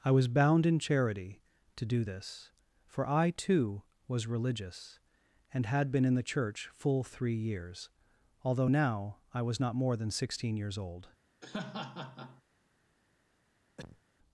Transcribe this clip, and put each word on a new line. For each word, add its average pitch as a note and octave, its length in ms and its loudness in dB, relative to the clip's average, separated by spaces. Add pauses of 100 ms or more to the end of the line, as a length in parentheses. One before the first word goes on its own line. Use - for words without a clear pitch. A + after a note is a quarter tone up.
I C3+ 60 2
was C3 180 8
bound D3 380 6
in E3 140 4
charity G#2 600 -2 (340)
to A#2+ 100 -4
do A#2 180 0
this, G2+ 500 -8 (360)
for - 180 -4
I, D#3+ 280 2
too, A2+ 480 2 (260)
was A#2 200 -2
religious, A2+ 720 -4 (540)
and B2+ 140 0
had C#3 240 0
been C3 160 4
in B2+ 80 4
the B2 80 2
church - 500 -4
full C3+ 300 0
three A#2 340 -2
years, F#2+ 540 -6 (540)
although B2+ 240 2
now A#2+ 540 2 (140)
I B2 80 -2
was A#2+ 200 -2
not A#2+ 160 0
more B2+ 180 2
than A2 160 -2
sixteen A2+ 460 -4
years G#2 200 -4
old. F2+ 300 -10 (3250)